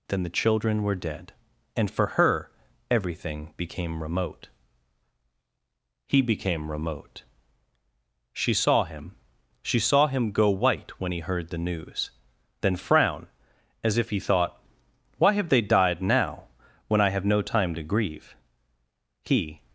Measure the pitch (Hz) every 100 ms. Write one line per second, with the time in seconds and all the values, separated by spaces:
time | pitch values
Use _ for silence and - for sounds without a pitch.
0 | - 98 87 - 113 110 110 107 101 95
1 | 82 76 87 _ _ _ _ - 104 -
2 | 104 - 165 82 - _ _ _ _ 120
3 | 92 80 80 76 78 - 87 - 85 80
4 | 78 87 85 - - _ _ _ _ _
5 | _ _ _ _ _ _ _ _ _ _
6 | _ 139 117 101 98 82 78 76 80 73
7 | - - _ _ _ _ _ _ _ _
8 | _ _ _ - - 110 - 127 82 78
9 | 82 - _ _ _ _ - 120 - 143
10 | 147 131 113 104 107 95 127 90 - -
11 | 90 87 80 90 82 85 87 85 85 -
12 | - _ _ _ _ _ 98 90 - 156
13 | 104 76 87 _ _ _ _ _ 113 107
14 | 113 101 - 92 87 - _ _ _ _
15 | _ _ 180 202 170 127 104 101 92 85
16 | 92 127 80 78 - _ _ _ _ 107
17 | 101 95 101 104 98 113 90 80 78 104
18 | 95 78 - - _ _ _ _ _ _
19 | _ _ - 127 78 78 _